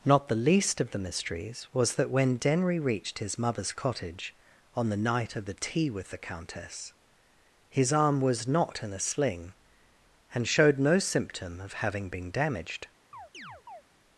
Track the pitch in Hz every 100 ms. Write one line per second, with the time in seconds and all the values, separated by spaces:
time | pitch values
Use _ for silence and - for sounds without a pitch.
0 | 135 139 - 110 127 196 - - 127 101
1 | 92 - - 85 101 120 - 127 120 -
2 | 123 131 131 123 143 160 185 175 139 101
3 | - - 104 - 120 107 95 - 131 113
4 | 87 87 - _ _ _ _ - 117 101
5 | 113 120 110 117 101 95 - 165 156 98
6 | 92 92 - 87 80 - 87 - - _
7 | _ _ _ _ _ _ _ 135 123 151
8 | 151 143 131 117 113 160 165 - 107 95
9 | - - 139 87 87 - _ _ _ _
10 | _ _ _ 123 117 - 151 135 139 185
11 | - 147 104 - 90 87 98 - 110 101
12 | 95 90 90 123 151 101 78 - - _
13 | _ 1047 698 - - 719 932 719 _ _
14 | _